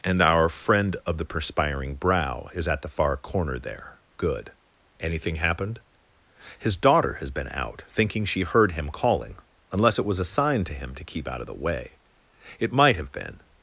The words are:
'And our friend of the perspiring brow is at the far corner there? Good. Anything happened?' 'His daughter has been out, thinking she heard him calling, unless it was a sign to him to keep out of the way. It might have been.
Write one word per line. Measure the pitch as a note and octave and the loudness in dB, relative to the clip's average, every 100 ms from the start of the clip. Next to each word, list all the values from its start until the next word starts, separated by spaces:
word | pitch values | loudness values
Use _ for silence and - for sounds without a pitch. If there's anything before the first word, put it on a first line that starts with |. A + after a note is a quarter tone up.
'And | F#2 F#2 | 0 4
our | D#2+ E2 E2 | 6 6 4
friend | - - G#2 G2+ F2+ | 0 2 2 2 -2
of | - D#2+ | -4 -4
the | |
perspiring | E2 E2 - - D2+ C#2+ C2+ | -4 -4 -2 0 -2 -2 -6
brow | C#2 F2+ F#2 C#2 A#1+ - | -2 2 2 0 -6 -8
is | F2 E2+ | -4 -2
at | D2 | -2
the | D2 | -4
far | - D2 C#2 | -2 0 0
corner | - G2 D#2 B1 | -4 -2 -2 -4
there? | A1 - - - _ - | -8 -12 -16 -20 _ -4
Good. | E2+ A#1 - _ _ _ _ _ | -2 -2 -8 _ _ _ _ _
Anything | E2 E2 - | -6 -4 -4
happened?' | D#2+ E2 E2+ G2 A#2 _ _ _ _ _ _ - - | -2 -2 -2 -4 -8 _ _ _ _ _ _ -20 -4
'His | A2+ | -2
daughter | G2 C3+ D#3+ C2+ | 2 4 4 2
has | - C2+ | -4 -6
been | C#2 B1+ | -6 -6
out, | C2+ A1+ - - | -6 -6 -8 -6
thinking | - A2 A2 | 0 0 0
she | G2+ F#2+ | -2 -2
heard | F2 A#2 G#2+ | 2 4 4
him | D#2+ D2 | 2 -6
calling, | - B2 F2+ A1 - _ _ _ | -2 0 0 -2 -14 _ _ _
unless | F#2+ A#2 - | 4 4 4
it | |
was | G2+ F#2+ | 2 2
a | |
sign | F2+ - D3 B2+ | 4 4 4 2
to | E2+ | -2
him | C2+ C2 | -4 -8
to | B1+ | -10
keep | - - B1+ | -8 -8 -6
out | B1 | -8
of | A#1 | -8
the | |
way. | G1+ D#2 C#2 - _ _ _ _ _ - - | -4 -2 -2 -8 _ _ _ _ _ -20 -4
It | A2+ | 0
might | B2+ C#3+ F#2 | 6 6 4
have | C2+ | -4
been. | - G1+ - _ _ | -10 -12 -14 _ _